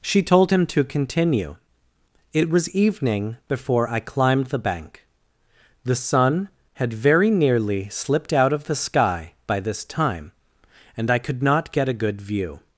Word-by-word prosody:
She 200 -1 +2
told 185 +2 +5
him 185 -2 +4
to 150 -2 +1
continue. 135 - -1 0.8
'It 160 +2 +2
was 175 0 +2
evening 120 - 0
before 125 -3 0
I 115 -1 -2
climbed 130 +2 +1
the 140 0 -3
bank. 80 -7 -6 0.8
The 125 0 +1
sun 130 +9 +1 0.3
had 125 -3 -3
very 155 - +4
nearly 115 - +1
slipped 150 +9 -2
out 135 0 +4
of 150 0 -3
the 155 - -3
sky 90 - 0
by 100 -3 -1
this 105 +2 -5
time, 130 - -3 0.7
and 115 +2 -1
I 120 - +4
could 130 +1 -6
not 145 +4 +2
get 135 -3 0
a - - +1
good 105 -3 -4
view. 100 -7 -6
130 Hz, 160 wpm, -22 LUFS, 110-155 Hz, 0.8 s, told